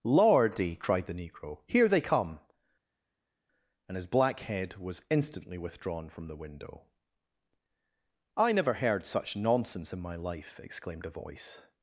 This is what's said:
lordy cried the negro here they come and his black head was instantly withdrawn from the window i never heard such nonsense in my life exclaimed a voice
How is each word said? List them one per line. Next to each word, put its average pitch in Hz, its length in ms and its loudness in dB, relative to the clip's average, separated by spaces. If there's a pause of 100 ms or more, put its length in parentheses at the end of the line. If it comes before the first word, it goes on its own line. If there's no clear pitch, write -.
lordy 117 720 4
cried 92 280 0
the 87 240 -8
negro - 380 -12
here 240 200 4
they 185 140 4
come 92 400 0 (1500)
and 92 80 -6
his 90 100 -6
black 131 340 2
head 95 360 -6
was 92 320 -8
instantly 143 480 -2
withdrawn 85 540 -8
from 82 160 -12
the 78 100 -10
window 76 520 -14 (1500)
i 233 160 4
never 147 220 2
heard 107 320 0
such - 280 -2
nonsense 110 600 2
in 92 40 -8
my 87 160 -6
life 85 460 -8
exclaimed 85 460 -6
a 80 40 -8
voice - 520 -10 (200)